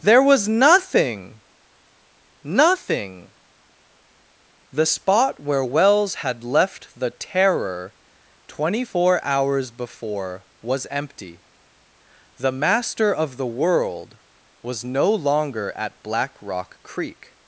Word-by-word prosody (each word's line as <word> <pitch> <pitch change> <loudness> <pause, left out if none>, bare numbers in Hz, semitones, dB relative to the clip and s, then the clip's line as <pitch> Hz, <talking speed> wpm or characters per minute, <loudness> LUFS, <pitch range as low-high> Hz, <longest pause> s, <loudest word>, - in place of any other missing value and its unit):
There 240 +5 +7
was 275 -7 +5
nothing! 220 - +3 1.0
Nothing! 155 - +1 1.4
The 155 +4 +1
spot 215 +11 +2
where 145 -2 -1
Wells 195 +9 +3
had 120 -2 -4
left 150 +10 0
the - - -3
"Terror" 100 - -1 0.5
twenty 180 +12 -2
four 180 -6 +1
hours 135 -2 0
before 100 -6 -8
was 130 +3 -3
empty. 135 -12 -9 0.9
The 135 - 0
"Master 205 - +1
of 150 -5 -4
the 135 - -4
World" 120 - -2 0.5
was 120 -1 -6
no 135 - +1
longer 145 - -1
at - - -7
Black - - -3
Rock 90 +2 -8
Creek. - - -10
140 Hz, 105 wpm, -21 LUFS, 120-195 Hz, 1.4 s, There